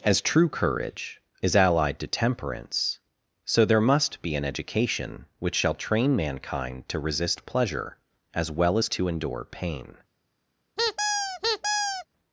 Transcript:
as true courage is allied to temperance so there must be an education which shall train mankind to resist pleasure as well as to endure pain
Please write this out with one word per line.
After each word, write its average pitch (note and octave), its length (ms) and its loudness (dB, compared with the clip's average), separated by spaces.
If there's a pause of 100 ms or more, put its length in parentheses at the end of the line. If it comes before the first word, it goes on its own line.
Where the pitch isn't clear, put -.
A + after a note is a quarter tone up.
as G2+ 160 4
true E3 300 4
courage - 720 -4 (220)
is F#2+ 120 2
allied E2 440 4
to D2 80 -6
temperance - 920 -2 (480)
so A2+ 200 6
there A2 160 6
must C3+ 420 2
be E2 100 -2
an C#2+ 100 0
education C2+ 840 -4 (120)
which F2+ 160 -2
shall D#2 220 0
train B2+ 400 2
mankind C2+ 720 -4
to - 80 -4
resist D#2 480 -2
pleasure F2+ 540 -4 (340)
as E2+ 160 -2
well F2 300 2
as A2 100 0
to F#2 200 -2
endure D2 420 -4
pain C#2+ 480 -8 (2250)